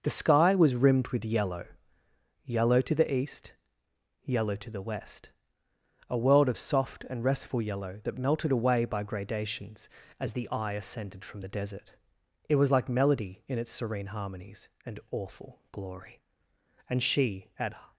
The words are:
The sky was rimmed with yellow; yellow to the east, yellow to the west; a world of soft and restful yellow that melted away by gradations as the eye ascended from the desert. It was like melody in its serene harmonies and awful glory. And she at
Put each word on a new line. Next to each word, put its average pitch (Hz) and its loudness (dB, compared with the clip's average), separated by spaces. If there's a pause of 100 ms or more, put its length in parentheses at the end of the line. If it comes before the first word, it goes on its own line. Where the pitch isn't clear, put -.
The - 0
sky 165 6
was 160 6
rimmed 131 4
with 110 -2
yellow; 104 -2 (760)
yellow 120 4
to 147 0
the 143 2
east, - -4 (720)
yellow 113 0
to 104 -10
the 104 -6
west; - -8 (800)
a 127 -2
world 135 6
of 123 -2
soft - -2
and 120 -6
restful 131 0
yellow 98 -6
that 113 -4
melted 135 0
away 120 2
by 107 -4
gradations 104 -6 (280)
as 123 -4
the 120 -4
eye 107 -4
ascended 101 -4
from - -12
the 95 -10
desert. 101 -8 (520)
It 151 2
was 139 4
like 131 2
melody 127 0
in 127 -4
its 117 -4
serene 101 -4
harmonies 101 -8 (160)
and 107 -10 (100)
awful - -10
glory. 92 -12 (680)
And 127 -2
she 107 0
at 110 -4 (260)